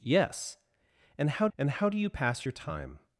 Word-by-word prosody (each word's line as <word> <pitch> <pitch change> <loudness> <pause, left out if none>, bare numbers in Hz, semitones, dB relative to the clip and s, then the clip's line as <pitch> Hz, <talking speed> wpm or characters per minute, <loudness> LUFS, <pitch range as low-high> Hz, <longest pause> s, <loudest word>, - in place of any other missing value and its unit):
"Yes." - - +3 0.6
"And 145 +1 +2
how 215 +8 +3
and 140 +1 +1
how 205 +8 +3
do 205 - -1
you 205 -1 +1
pass 125 -4 0
your 130 - -1
time?" 75 -5 -9
145 Hz, 190 wpm, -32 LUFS, -, 0.6 s, Yes